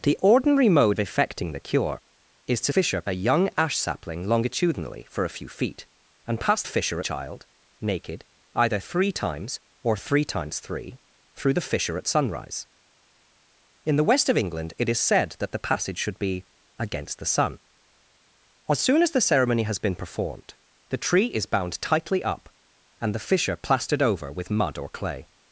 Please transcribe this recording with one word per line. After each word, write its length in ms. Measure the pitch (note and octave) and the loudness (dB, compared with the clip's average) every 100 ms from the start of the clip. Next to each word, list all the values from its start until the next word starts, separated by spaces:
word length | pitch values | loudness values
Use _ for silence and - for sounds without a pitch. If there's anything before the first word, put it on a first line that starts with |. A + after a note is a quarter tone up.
The 140 | - - | 2 4
ordinary 500 | F#3+ B3 C#4+ C#4 B3 | 6 6 6 4 6
mode 280 | D#3+ A2 G2+ | 6 6 2
effecting 540 | G2+ - C#3 - F2 | 0 0 -2 -2 -6
the 80 | C#2+ | -6
cure 400 | - C#3+ F2 C2+ _ _ _ _ - | -2 0 0 -4 _ _ _ _ -4
is 160 | A#2+ | -2
to 100 | - | 2
fissure 300 | F#3+ F3+ F#2 | 2 2 -2
a 80 | G2+ | -2
young 380 | F#2+ G2+ D3+ F#3+ - | 0 2 2 2 0
ash 180 | D#3+ - | -2 -2
sapling 500 | - D2+ - E2+ F#2+ | -4 -6 -6 -6 0
longitudinally 800 | A#2 A#2+ - F3 B2 C2+ G#1+ - | 2 2 0 0 0 -6 -10 -8
for 140 | - | -4
a 100 | F2+ | -2
few 140 | - - | -4 -14
feet 380 | - B2 - - _ _ _ - | -4 -4 -4 -18 _ _ _ -6
and 140 | A#2 | -2
pass 220 | - G#3+ | 0 0
fissure 360 | - A2 - E2+ | 0 -2 -2 -4
child, 460 | - C#2 C2+ F2+ - _ _ _ | -4 -6 -8 -12 -16 _ _ _
naked, 440 | G#2+ F2+ - D#2+ - _ _ | -4 -4 -6 -12 -12 _ _
either 260 | - A#2 G#2 | 0 2 0
three 320 | - F3 G3 | -2 0 0
times 480 | - F#2 D2+ G#2+ - _ _ | 0 -4 -4 -8 -10 _ _
or 140 | A#2+ G#2 | -2 -2
three 280 | - C#3+ | 2 2
times 340 | D3 F#2 D2+ - | 2 -2 -4 -8
three 400 | - D#2 A1+ B2+ _ _ _ | -8 -8 -8 -16 _ _ _
through 180 | - C3+ | -2 0
the 80 | D3 | 0
fissure 360 | - A2+ - E2+ | 0 -2 -2 -4
at 120 | - | 0
sunrise. 580 | D#3 B2+ D2 G1+ - - _ _ _ _ _ _ _ _ _ _ _ | 0 0 -4 -8 -12 -14 _ _ _ _ _ _ _ _ _ _ _
In 120 | - D3 | 0 2
the 80 | |
West 240 | D#3 C4+ - | 4 4 4
of 80 | F#3 | 2
England 380 | F#2+ D#2+ D#2+ - | 2 -2 -6 -2
it 120 | A#2 | 0
is 100 | A#2 | 0
said 380 | - G3 F2+ - | 2 2 2 -4
that 140 | G#2+ | -6
the 160 | G#2 - | -4 -2
passage 300 | - - F2+ | -2 -2 -4
should 200 | - F#2+ | -4 -2
be 260 | G2 F#2 - _ _ - | -2 -2 -6 _ _ -6
"against 380 | A2+ D2 D2 - | -4 -4 -6 -6
the 140 | D#2+ | -2
sun." 280 | - A2 C2+ _ _ _ _ _ _ _ _ _ _ - | 0 0 -2 _ _ _ _ _ _ _ _ _ _ -2
As 120 | D3 | 2
soon 220 | - D4 | 4 4
as 80 | E4+ | 4
the 160 | C4 - | 2 4
ceremony 360 | C#3+ B2 A#2 | 4 4 2
has 160 | G#2+ G2+ | 0 0
been 160 | G#2 | -2
performed, 600 | F2+ F2+ - F2 A1 - - _ _ _ | -2 -4 -4 -4 -6 -14 -20 _ _ _
the 140 | C3 | -4
tree 240 | - F3 A#3+ | 2 2 2
is 260 | A2+ G2 | -2 0
bound 280 | G2+ F2+ - | -2 -2 -6
tightly 440 | - D#3+ - F#3+ | -2 -2 0 -2
up 240 | - - - _ _ _ _ _ | -2 -4 -10 _ _ _ _ _
and 140 | A2 | -4
the 120 | G#2 - | -2 0
fissure 300 | F#3 - F2 | 0 2 -4
plastered 460 | - C3 - C#3 | 0 0 2 0
over 300 | C3 F#2+ C#2+ | 2 0 -4
with 180 | D#2+ F2 | -8 -2
mud 280 | G#2+ E2+ D2 | 0 0 -2
or 100 | C#2+ | -10
clay. 400 | - F#2+ C#2 - _ _ | -6 -6 -6 -12 _ _